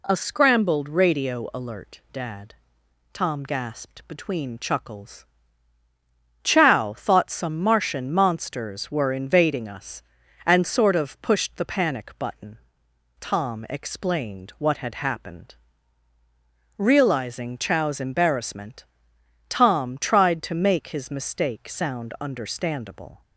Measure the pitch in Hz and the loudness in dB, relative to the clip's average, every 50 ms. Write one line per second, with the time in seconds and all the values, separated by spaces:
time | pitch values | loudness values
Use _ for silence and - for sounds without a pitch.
0 | - - 190 - - - - - 285 269 247 226 214 180 156 147 143 143 151 175 | 2 0 0 0 -2 -8 2 4 6 6 6 4 4 2 2 0 0 0 2 4
1 | 185 180 160 147 135 131 123 120 113 - - 127 127 120 110 98 - _ - - | 4 4 4 2 0 -2 -2 -4 -6 -6 -6 -8 -6 -6 -8 -10 -12 _ -20 -20
2 | _ _ - 135 127 117 104 101 101 104 - _ _ _ _ _ _ _ _ _ | _ _ -10 -8 -8 -8 -8 -10 -14 -16 -20 _ _ _ _ _ _ _ _ _
3 | _ _ _ - 190 165 151 143 139 - 147 131 123 117 110 - - _ _ - | _ _ _ -2 -2 -2 -2 -4 -4 -4 -4 -4 -4 -6 -10 -12 -18 _ _ -20
4 | - - 156 - - - 190 170 143 127 117 117 - - 165 131 _ - 110 101 | -16 -14 -14 -12 -6 -6 -4 -4 -4 -6 -8 -8 -2 -2 -2 -2 _ -8 -14 -14
5 | 101 - - - _ _ _ _ _ _ _ _ _ _ _ _ _ _ _ _ | -14 -16 -20 -20 _ _ _ _ _ _ _ _ _ _ _ _ _ _ _ _
6 | _ _ _ _ _ _ _ _ _ - - 311 311 262 196 139 113 104 110 - | _ _ _ _ _ _ _ _ _ 2 6 6 8 8 6 6 2 -2 -6 -4
7 | - - 190 185 - - - - - 160 156 160 180 214 226 214 - - - 135 | 2 4 4 4 4 2 -6 -6 -4 -4 -2 -2 2 2 2 2 2 -2 -6 -4
8 | 127 131 156 196 196 185 165 - - - - 127 113 107 98 101 - - 147 151 | -4 0 2 4 4 4 2 -2 -6 -8 -8 -8 -6 -6 -8 -10 -10 -4 -2 0
9 | 139 131 131 135 135 135 185 180 170 160 139 127 113 104 101 98 - - - - | 0 0 0 -4 -2 4 4 4 4 4 0 -4 -6 -8 -12 -12 -14 -16 -18 -18
10 | _ _ _ _ _ _ _ _ - - 180 180 175 - - - 220 202 175 170 | _ _ _ _ _ _ _ _ 2 4 4 4 4 2 2 4 4 4 4 2
11 | 147 131 - _ - - 214 - - - - - 170 - - 202 175 160 139 113 | -2 -2 -8 _ 0 0 0 0 0 -8 -6 -8 -8 -4 -2 -2 -2 -2 -2 -6
12 | - - - _ 135 117 - _ - 104 107 - _ _ _ _ _ _ _ _ | -10 -14 -10 _ -8 -8 -8 _ -18 -18 -18 -18 _ _ _ _ _ _ _ _
13 | _ _ _ _ - - 208 175 143 123 113 110 110 - 139 139 - - - - | _ _ _ _ -6 -2 -2 -2 0 -2 -6 -8 -8 -8 -10 -10 -8 -12 -12 -6
14 | - 180 180 160 123 107 98 95 92 - - _ 147 151 147 - - 120 - - | -4 -2 -2 -2 -4 -6 -10 -12 -14 -16 -10 _ 0 0 0 0 -4 -8 -8 -4
15 | 143 135 123 - _ 92 87 82 - - - _ _ _ _ _ _ _ _ _ | -4 -4 -4 -4 _ -14 -14 -14 -18 -20 -20 _ _ _ _ _ _ _ _ _
16 | _ _ _ _ _ _ _ _ _ _ _ _ _ _ _ - 196 226 277 285 | _ _ _ _ _ _ _ _ _ _ _ _ _ _ _ -2 2 4 6 6
17 | 262 220 160 131 127 123 117 - 120 120 123 123 - - 180 160 156 151 143 - | 6 6 4 2 0 -4 -6 -8 -8 -8 -6 -6 -2 0 0 0 0 -2 -2 -4
18 | 135 131 127 170 175 165 143 123 113 - - 101 101 107 127 - _ _ _ _ | -6 -4 0 2 2 2 2 0 -4 -8 -12 -12 -14 -14 -16 -20 _ _ _ _
19 | _ _ _ _ _ _ _ _ _ _ - - 254 226 180 151 127 123 127 139 | _ _ _ _ _ _ _ _ _ _ 4 6 6 6 6 2 0 -4 -6 -6
20 | - - 226 208 190 180 170 160 - - 170 165 180 202 190 151 _ - - 147 | -2 4 6 6 6 6 4 0 -4 -6 -2 2 2 2 2 2 _ -6 -8 -8
21 | 127 - 143 139 - - - - 165 135 113 - _ - - - 175 147 127 120 | -6 -6 -8 -6 -6 -8 -2 -2 -2 -2 -2 -6 _ -16 -6 -4 -4 -4 -4 -6
22 | 117 113 - - - 143 135 120 110 - - - - 165 156 135 113 98 92 - | -8 -10 -8 -8 -8 -8 -6 -8 -8 -8 -6 -4 -4 -4 -4 -4 -8 -10 -12 -14
23 | 90 - - - _ _ _ | -16 -16 -16 -20 _ _ _